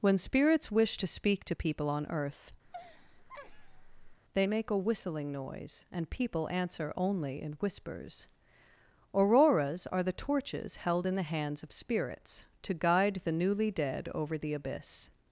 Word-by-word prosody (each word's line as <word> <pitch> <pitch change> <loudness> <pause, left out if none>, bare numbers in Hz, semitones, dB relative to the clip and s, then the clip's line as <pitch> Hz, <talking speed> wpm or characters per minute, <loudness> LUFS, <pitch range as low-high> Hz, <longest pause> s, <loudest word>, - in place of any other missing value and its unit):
When 195 -1 +6
spirits 290 - +4
wish 225 0 +4
to 190 - -1
speak 200 +2 +1
to 170 - -3
people 150 -2 -1
on 150 +1 -1
earth, 145 -2 -5 1.8
they 195 0 +4
make 220 +2 -1
a 210 - +2
whistling 180 -8 -1
noise 135 -1 -9
and 170 -3 -5
people 200 -11 -2
answer 175 -4 -2
only 180 -7 -1
in 150 - -7
whispers. 200 +5 -6 0.9
Auroras 195 - +6
are 185 0 0
the 185 0 0
torches 285 +6 -3
held 175 +1 0
in 185 0 +1
the 195 - 0
hands 150 -2 -3
of 155 - -14
spirits 230 -2 -2 0.2
to 190 - -1
guide 185 +3 +3
the 165 - 0
newly 200 +6 +2
dead 145 -8 -2
over 155 +1 -2
the 150 0 -4
abyss. 145 -1 -5
180 Hz, 150 wpm, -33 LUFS, 155-205 Hz, 1.8 s, When